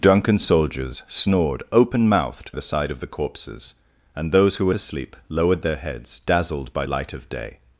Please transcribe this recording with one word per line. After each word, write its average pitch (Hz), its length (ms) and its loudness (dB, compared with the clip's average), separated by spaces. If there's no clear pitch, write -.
Drunken 101 380 4
soldiers 65 680 0
snored 82 540 0
open 117 380 4
mouthed 80 420 -2
the 71 100 -8
side 73 300 -2
of 67 80 -8
the - 80 -10
corpses, - 640 -8
and 80 160 -2
those 98 240 4
who 98 80 0
were 92 80 2
asleep - 420 -6
lowered 82 320 2
their 78 140 0
heads 67 460 -10
dazzled 80 520 -2
by 69 140 -4
light 67 260 -6
of - 160 -14
day. 57 300 -12